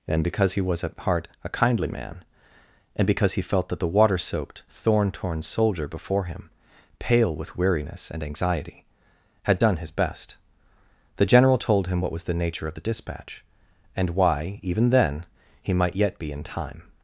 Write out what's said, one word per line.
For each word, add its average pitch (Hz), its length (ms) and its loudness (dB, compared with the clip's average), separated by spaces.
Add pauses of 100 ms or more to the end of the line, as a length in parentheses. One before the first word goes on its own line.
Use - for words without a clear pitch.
And, 80 160 2
because 87 300 2
he 101 80 0
was 92 220 -2
at 82 160 -6
heart 87 280 -2 (160)
a - 60 -8
kindly 117 380 0
man, 62 360 -10 (720)
and 101 120 2
because 101 260 2
he 98 80 -2
felt - 280 0
that 87 100 -4
the 87 80 -2
water 101 300 4
soaked, - 520 -4
thorn 107 420 2
torn 82 300 -4
soldier 90 460 0
before 95 380 -4
him, - 240 -10 (500)
pale 113 360 2
with 78 220 -10
weariness 80 540 -2
and 80 120 -6
anxiety, 78 600 -4 (580)
had 92 160 2
done 104 200 4
his 80 140 -8
best, - 460 -4 (800)
the 98 80 4
general 127 320 6
told 98 300 2
him 90 140 0
what 90 120 -2
was 85 140 -8
the 87 80 -2
nature 85 340 -2
of 78 80 -8
the 85 60 -12
dispatch, - 640 -8 (520)
and 92 160 0
why, 87 500 0
even 95 280 2
then, 87 360 2 (380)
he 98 100 -2
might 90 240 0
yet 101 220 0
be 73 140 -6
in 73 100 -6
time. - 420 -8 (180)